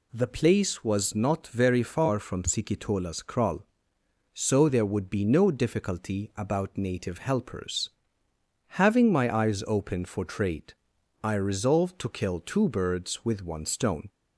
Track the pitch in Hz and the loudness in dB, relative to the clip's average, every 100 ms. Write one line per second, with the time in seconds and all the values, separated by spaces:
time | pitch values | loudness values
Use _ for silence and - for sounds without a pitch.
0 | _ 113 120 - 156 196 196 - 113 104 | _ -4 -4 2 4 4 2 -2 0 0
1 | 101 107 123 165 - 117 123 123 113 - | 0 0 0 0 -4 2 4 4 0 0
2 | 160 104 - 101 90 - - 107 - 98 | 0 0 -2 -4 -2 -4 -4 -6 -2 -2
3 | 90 80 - - 107 80 - _ _ _ | -2 -8 -6 -2 -2 -2 -12 _ _ _
4 | _ _ _ - - 135 156 123 104 104 | _ _ _ -6 2 4 4 4 2 0
5 | 95 101 101 147 202 131 120 107 - 90 | -2 0 4 4 4 2 -2 -2 -6 -8
6 | - 98 107 - 104 101 98 - 95 90 | -4 -6 -6 -10 -4 -2 -2 -4 -4 -4
7 | - 87 131 131 - - - - - _ | -8 -8 -4 -4 -4 -12 -8 -8 -8 _
8 | _ _ _ _ _ _ _ - 202 240 | _ _ _ _ _ _ _ 4 4 6
9 | 233 160 123 110 110 98 - 107 - 92 | 6 4 2 2 2 0 0 -2 0 -6
10 | 87 - 90 - 98 78 - _ _ _ | -4 -6 -6 -2 -2 -2 -10 _ _ _
11 | _ _ 110 104 98 98 123 160 180 - | _ _ -2 0 0 0 2 2 2 -4
12 | 117 - 101 90 - 202 208 107 90 90 | -10 -4 -2 -2 -2 0 2 2 0 -2
13 | 87 - 117 107 87 80 76 - 113 110 | -4 -6 -4 -4 -6 -8 -6 -2 -2 -2
14 | - _ _ | -8 _ _